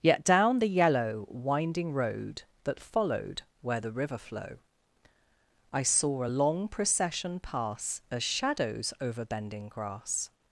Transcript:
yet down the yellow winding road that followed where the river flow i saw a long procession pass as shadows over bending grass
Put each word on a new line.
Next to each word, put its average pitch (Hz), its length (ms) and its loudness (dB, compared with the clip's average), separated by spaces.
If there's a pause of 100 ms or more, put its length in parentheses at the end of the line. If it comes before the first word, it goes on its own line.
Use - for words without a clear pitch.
yet - 220 6
down 214 360 6
the 226 80 2
yellow 131 600 4
winding 156 640 -2
road 107 500 -2 (200)
that - 160 -2
followed 104 640 -2 (180)
where 120 180 -2
the 110 120 -6
river 131 260 -4
flow 104 400 -10 (1160)
i 139 100 -2
saw 135 420 2
a 120 40 0
long 147 420 2
procession 180 720 -2
pass - 720 -4
as 120 140 -2
shadows 120 760 -2
over 117 240 -4
bending 107 420 -6
grass 104 600 -6 (220)